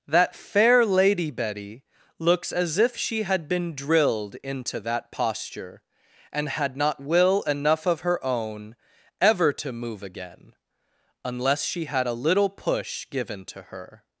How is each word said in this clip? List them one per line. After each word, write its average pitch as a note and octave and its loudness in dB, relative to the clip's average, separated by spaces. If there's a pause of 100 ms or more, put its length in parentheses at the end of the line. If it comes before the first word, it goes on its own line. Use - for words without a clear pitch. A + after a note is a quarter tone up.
That E3 2
fair A#3 4
Lady F#3 2
Betty G#2+ -6 (360)
looks E3+ 2
as E3+ -2
if A#3+ 2
she A3 -4
had F3 -2
been F3 -2
drilled C3+ 2
into C3 -6
that A#2 -4
posture, G#2 -4 (480)
and D3 -4
had C3+ -4
not D3 0
will F3+ 2
enough D3+ 0
of E3+ 0
her F3 0
own A2 -4 (440)
ever F3+ 4
to - -6
move A#2 -8
again F#2 -14 (680)
unless B2+ 0
she E3 -4
had C3 -2
a A#2+ -2
little F3 2
push - -4
given G#2+ -6
to - -14
her." F#2+ -14 (160)